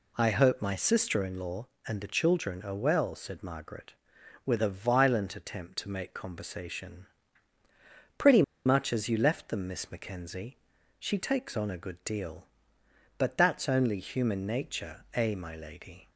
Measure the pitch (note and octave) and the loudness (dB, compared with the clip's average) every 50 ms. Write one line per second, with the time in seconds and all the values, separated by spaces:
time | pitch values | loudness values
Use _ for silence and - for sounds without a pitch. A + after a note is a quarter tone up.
0 | _ _ _ - A#2 A2+ G2 G#2+ C3+ C3 C3 - - G2 G2 - - - A3+ A3+ | _ _ _ 2 2 2 6 6 6 4 4 2 -2 -2 -2 0 2 2 2 2
1 | - - - G#2+ F#2+ F#2+ F#2 F#2 F#2 F2 F2+ G2+ B2 _ _ _ _ - A2+ G2+ | 2 0 0 0 0 -2 -4 -4 -4 -4 -6 -6 -10 _ _ _ _ -6 -4 -4
2 | G#2 G2 - - - E3 F3+ E3+ - - F2+ F2+ G2+ G2+ G2 G2+ A2+ D3 F3 E3+ | -4 -4 -2 2 4 4 4 2 0 -4 -6 -6 -6 -6 -4 -2 0 2 2 2
3 | B2+ F#2 E2 - - - F#2 D#2+ - F#2 E2 D#2+ D#2 - - - - - - _ | 0 -2 -4 -8 -8 -10 -8 -8 -6 -8 -8 -8 -10 -12 -14 -14 -14 -18 -20 _
4 | _ _ _ - - - - - _ - B2 G#2 A2 G#2 F#2+ F#2+ G2+ A#2+ A#2+ C3 | _ _ _ -20 -20 -20 -20 -8 _ 0 2 2 2 0 0 0 0 4 6 6
5 | C3+ C3+ B2 G#2+ G2+ F#2+ - G2 - - - G2+ E2+ F2 - - - G2+ G2 F#2+ | 6 6 4 2 0 -2 -6 -10 -10 -8 -8 -8 -10 -8 -10 -10 -8 -6 -6 -6
6 | F#2 - _ - - F#2+ F2+ F2 F#2 - - G2 F2+ F2 - - F2 F2 F2 F2+ | -6 -6 _ -10 -8 -8 -8 -8 -10 -10 -8 -8 -8 -8 -8 -10 -10 -12 -14 -16
7 | F#2 _ _ _ _ _ _ _ _ _ _ _ _ _ _ _ - - - - | -18 _ _ _ _ _ _ _ _ _ _ _ _ _ _ _ -20 -20 -20 -20
8 | - _ _ _ - C#4+ B3+ G#3+ C#3+ _ _ _ _ B2+ C3 C#3 - - B2 A2 | -20 _ _ _ 6 8 8 8 6 _ _ _ _ 4 4 4 2 0 -2 -2
9 | G2+ - A2+ G#2+ A#2 D3 E3 - - - - G2+ F#2 F#2 F#2 - - - - F2 | 0 0 0 4 4 2 2 0 -8 -6 -6 -4 -4 -4 -6 -8 -8 -10 -12 -14
10 | - - G2 F2+ F2 E2+ - F#2 G2+ B2 - _ _ _ _ _ _ _ _ _ | -10 -10 -10 -8 -8 -8 -8 -8 -8 -10 -12 _ _ _ _ _ _ _ _ _
11 | - - G#3 F#3 - - C#4 B3+ C4 - - A2 G#2+ G#2 F#2 E2+ - F#2+ F2+ _ | -4 -2 -2 -2 0 0 -2 -2 -2 -4 -4 -2 -2 -2 -4 -4 -6 -8 -8 _
12 | _ - G#2+ G#2 F#2 E2 D#2+ F#2 - _ _ _ _ _ _ _ _ _ _ _ | _ -4 -4 -4 -4 -6 -8 -12 -16 _ _ _ _ _ _ _ _ _ _ _
13 | _ _ _ _ C3 - - - F3 F3+ - - - - C3 C3 B2+ A#2 G#2 F#2+ | _ _ _ _ -2 0 4 4 4 4 4 -2 -2 2 2 4 4 2 0 -2
14 | - - - C3 B2 A2+ G2+ F#2+ F#2+ G2+ A2+ C3 D#3 - - - E2+ D#2+ - - | -6 -6 -2 0 0 0 0 0 -2 -2 -2 -2 -4 -4 -8 -8 -8 -10 -12 -16
15 | - _ - B2 A#2 A2 G#2 F#2+ F2+ E2 E2 D#2+ D#2 D2+ D#2+ D#2+ - - E2+ F#2 | -18 _ -2 0 0 0 -2 -4 -6 -8 -10 -10 -12 -12 -14 -14 -16 -16 -16 -18
16 | - _ _ | -20 _ _